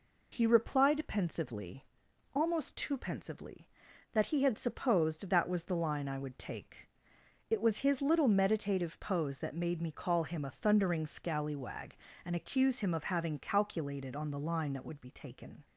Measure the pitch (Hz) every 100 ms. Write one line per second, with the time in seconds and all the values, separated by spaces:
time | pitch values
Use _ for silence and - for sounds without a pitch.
0 | _ _ _ - 226 226 - 262 277 302
1 | - 208 170 - 143 104 90 131 _ _
2 | _ _ _ 285 330 330 - - - 277
3 | - 120 - 147 76 - - _ - -
4 | _ 220 208 294 269 214 240 - 262 190
5 | 160 160 180 180 - 180 - 175 165 147
6 | 139 135 135 127 - 117 - - - _
7 | _ _ _ _ _ 208 226 214 277 277
8 | 277 330 277 190 196 214 208 190 170 -
9 | - 180 147 139 160 165 170 170 165 -
10 | - 175 160 165 139 - 214 208 190 165
11 | 156 - 175 151 151 143 113 - 139 -
12 | - - - 170 - 262 262 247 185 165
13 | - 180 160 151 - 202 208 170 143 143
14 | 135 143 151 143 156 170 151 135 143 147
15 | 127 - 127 - - - -